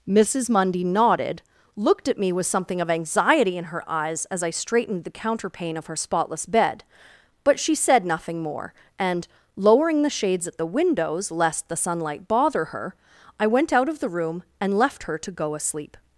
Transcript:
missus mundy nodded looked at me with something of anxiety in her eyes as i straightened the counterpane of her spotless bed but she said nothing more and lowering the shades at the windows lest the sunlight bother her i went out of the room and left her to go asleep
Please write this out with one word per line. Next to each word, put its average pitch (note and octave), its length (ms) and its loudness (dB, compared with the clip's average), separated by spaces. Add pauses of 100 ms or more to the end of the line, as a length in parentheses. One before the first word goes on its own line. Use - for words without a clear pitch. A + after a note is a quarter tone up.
missus G#3+ 420 2
mundy F#3+ 340 2
nodded F3+ 600 2 (320)
looked C#4 320 2
at C4+ 100 0
me F#3+ 140 0
with F3+ 160 -2
something F#3 340 -2
of E3+ 80 -2
anxiety F3+ 680 2
in F3 80 -8
her E3 220 -8
eyes D#3+ 440 -4
as F3+ 100 -4
i E3+ 80 -2
straightened F#3+ 540 -2
the F3 80 -12
counterpane F3+ 640 -6
of D#3+ 80 -10
her E3 100 -10
spotless - 540 -2
bed F3+ 380 2 (580)
but C#4+ 160 4
she D#4+ 160 0
said B3 300 4
nothing E3+ 360 -4
more C#3+ 320 -8 (240)
and F3+ 300 -2 (300)
lowering D4 460 6
the D4 140 0
shades F#3 300 -2
at D#3+ 100 -12
the E3 100 -2
windows F3 640 0
lest E3 360 0
the E3 80 -6
sunlight E3 520 -4
bother A3+ 380 2
her A#2+ 280 -10 (460)
i G#3+ 80 2
went C4+ 240 2
out C4 160 4
of D4+ 100 -6
the B3 100 -4
room E3+ 360 -4 (160)
and G3 180 0
left C4+ 240 0
her D#3 160 -6
to - 140 -10
go D3+ 240 -4
asleep - 400 -8 (200)